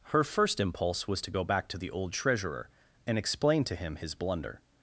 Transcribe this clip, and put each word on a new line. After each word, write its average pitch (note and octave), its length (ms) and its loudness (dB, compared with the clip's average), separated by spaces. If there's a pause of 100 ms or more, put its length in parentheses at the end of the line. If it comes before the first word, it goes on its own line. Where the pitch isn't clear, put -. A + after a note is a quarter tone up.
Her D3+ 180 4
first G#3 360 2
impulse F2 480 0
was G2 140 0
to - 100 -8
go F#2 140 0
back F#2 260 2
to - 80 -6
the E2+ 140 -6
old F2+ 220 -4
treasurer, F#2+ 560 0 (360)
and A2 140 0
explain D3 460 2
to - 100 -2
him D#2+ 220 -6
his D#2+ 180 -8
blunder. E2 460 -4 (220)